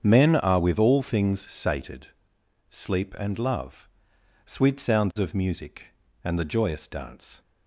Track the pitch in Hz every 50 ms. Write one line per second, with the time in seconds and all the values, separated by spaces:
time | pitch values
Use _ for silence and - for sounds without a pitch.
0 | - 104 110 127 143 160 165 - - 92 92 92 87 90 82 104 107 120 135 139
1 | 131 - - 107 101 98 98 98 - - - - - 87 76 71 - - 71 67
2 | - - _ _ _ _ _ _ _ _ _ _ _ _ - - - - 98 92
3 | 101 98 - - 101 104 98 - 120 131 127 78 64 67 - - - _ _ _
4 | _ _ _ _ _ _ _ _ _ - - - 131 139 139 139 - - 113 107
5 | 104 95 - 104 98 85 - 98 92 92 85 - 76 73 _ - - - _ _
6 | _ _ _ _ _ 90 85 85 82 76 - 113 110 87 78 78 - - - 73
7 | 65 60 62 - - - - - _ _ _ _ _